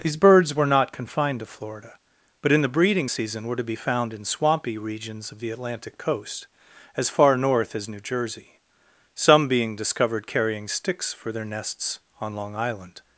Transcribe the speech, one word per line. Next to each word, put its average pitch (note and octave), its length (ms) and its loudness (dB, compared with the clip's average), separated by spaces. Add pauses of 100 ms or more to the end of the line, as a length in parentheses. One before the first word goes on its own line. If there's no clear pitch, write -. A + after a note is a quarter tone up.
These D#3 160 -4
birds F#3 380 8
were D3 100 2
not C#3 260 4
confined C#3 500 -4
to A2 40 -8
Florida, G#2+ 480 -12 (480)
but C#3 100 2
in D3+ 120 4
the C#3 40 2
breeding E3+ 400 2
season A2 440 -6
were A#2+ 80 -2
to A#2+ 80 -4
be A2+ 100 -4
found A#2+ 380 -2
in G#2 120 -12
swampy D3+ 540 0
regions G#2+ 540 -10
of G#2+ 80 -18
the A#2 100 -6
Atlantic A#2+ 460 -8
Coast - 500 -4 (500)
as C3 120 -2
far C#3 280 6
north B2+ 380 2
as G#2 140 -6
New G#2 100 -12
Jersey, A#2 640 -8 (520)
some D3+ 360 6
being A#2 260 0
discovered A2 500 -2
carrying G#2+ 440 -2
sticks - 440 -6
for - 200 -8
their A2 120 -6
nests - 540 -8 (220)
on G#2+ 160 -6
Long G#2 180 -8
Island. G#2+ 460 -6 (160)